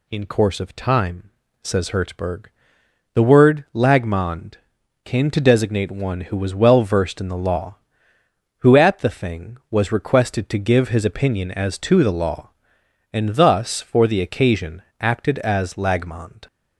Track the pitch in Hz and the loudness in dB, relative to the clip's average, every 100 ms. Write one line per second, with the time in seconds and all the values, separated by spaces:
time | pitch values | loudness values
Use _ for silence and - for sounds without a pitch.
0 | _ 107 98 - 104 - 92 - - 131 | _ -10 -6 0 0 -2 -12 -8 -2 0
1 | 90 87 - _ _ _ - 95 87 98 | -2 -8 -20 _ _ _ -6 -4 -4 -4
2 | 90 - 90 87 - _ _ _ _ _ | -6 -8 -10 -10 -16 _ _ _ _ _
3 | _ - 113 143 151 151 - 113 127 139 | _ 0 6 8 6 4 -8 -2 2 2
4 | 117 98 87 85 101 - _ _ _ _ | 2 -4 -4 -8 -14 -20 _ _ _ _
5 | - 123 147 156 127 117 107 104 95 98 | -6 -2 -2 2 4 4 2 -4 -6 -6
6 | 95 90 87 98 95 95 117 127 101 101 | -6 -6 -8 -6 -6 2 4 4 2 0
7 | 92 - 95 90 92 85 85 101 _ _ | 0 -6 -8 -6 -4 -4 -6 -18 _ _
8 | _ _ _ _ _ _ 123 135 170 - | _ _ _ _ _ _ 4 6 4 2
9 | 117 - 90 82 92 120 _ 107 101 107 | -6 -6 -10 -10 -14 -20 _ -2 0 -4
10 | - 131 117 - 101 107 101 123 123 113 | 2 2 2 -6 -6 -6 2 2 2 -2
11 | 104 - 139 104 90 - 98 - - 185 | -2 -2 -4 -2 -6 -4 -6 -6 0 2
12 | 120 85 82 - - _ _ _ _ _ | 2 0 -4 -6 -14 _ _ _ _ _
13 | _ 110 107 113 170 98 117 - - 120 | _ -4 -2 4 4 4 -2 -10 -2 2
14 | 113 104 90 - 131 107 80 85 _ _ | 2 2 -4 0 0 0 -4 -14 _ _
15 | 110 120 - 135 110 101 92 - 95 92 | -4 -2 -4 -4 -2 -2 -4 -4 -2 -2
16 | 85 87 85 - - _ _ | -4 -14 -18 -20 -20 _ _